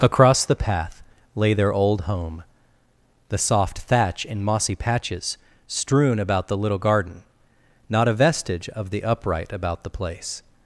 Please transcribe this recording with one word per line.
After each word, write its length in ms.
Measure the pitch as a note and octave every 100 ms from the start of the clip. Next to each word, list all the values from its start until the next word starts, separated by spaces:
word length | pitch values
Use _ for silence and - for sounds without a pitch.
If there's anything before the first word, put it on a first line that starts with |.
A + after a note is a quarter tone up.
Across 420 | B2 - B2+ C3+
the 100 | -
path 480 | D3 - F2+ D#2+ - - _ _
lay 180 | - G#2+
their 180 | G#2 G2+
old 300 | G2+ G2+ G#2
home, 400 | F2+ F#2+ E2 D#2+ - _ _ _ _ _ _ _ _
the 80 | G#2
soft 440 | - G#2+ F#2 -
thatch 440 | - B2 G2 -
in 180 | - G#2+
mossy 300 | G2+ G#2+ -
patches, 640 | F#2+ - A#2+ - F2+ - - _ _ _
strewn 500 | - - C3+ C#3+ A2
about 300 | G2 F#2+ -
the 100 | G2
little 220 | G#2+ G2
garden; 420 | G#2+ G#2+ F2+ F2 - _ _ _ _ _ _
not 200 | A2 A#2+
a 60 |
vestige 540 | A2 D3+ - - F2 -
of 200 | G#2+ F#2+
the 140 | G2+
upright 500 | G#2 A#2 - E2 E2+
about 300 | G2 F2+ E2+
the 80 | -
place. 500 | - F2 E2 - - _ _